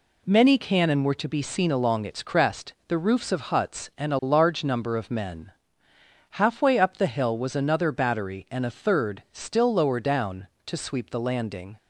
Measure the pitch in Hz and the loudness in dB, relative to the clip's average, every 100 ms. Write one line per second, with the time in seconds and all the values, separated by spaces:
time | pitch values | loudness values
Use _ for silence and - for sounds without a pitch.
0 | _ _ - 208 262 269 - 190 165 143 | _ _ 2 6 6 4 2 2 4 2
1 | 139 139 143 151 135 - 175 135 123 113 | 0 -2 -4 -4 -4 -2 0 2 2 0
2 | 101 - - 175 127 - - _ _ 170 | -4 -10 -2 0 0 -2 -16 _ _ -2
3 | 185 240 - 175 - 147 98 - - - | 0 0 -2 -6 -2 -2 -2 -8 -16 -8
4 | 151 135 131 147 165 160 143 120 117 113 | -4 -2 2 4 4 2 -2 -2 -2 -4
5 | 104 117 98 82 90 _ _ _ _ _ | -4 -4 -4 -10 -16 _ _ _ _ _
6 | _ _ _ - 214 - 277 247 185 - | _ _ _ 0 0 2 2 4 2 2
7 | 180 117 123 113 131 143 139 156 165 131 | -2 0 0 0 -2 -2 0 0 0 0
8 | 127 110 98 95 - 127 123 - 214 180 | 0 0 -4 -8 -8 -6 -6 -2 0 2
9 | 110 98 _ - - 220 240 208 147 123 | 0 -6 _ -16 -4 2 2 4 2 2
10 | 131 139 104 95 95 _ - 165 - 131 | 0 0 -2 -6 -14 _ -10 -10 -6 -6
11 | 110 120 123 123 113 95 92 107 | -4 -4 -2 -2 -4 -8 -12 -16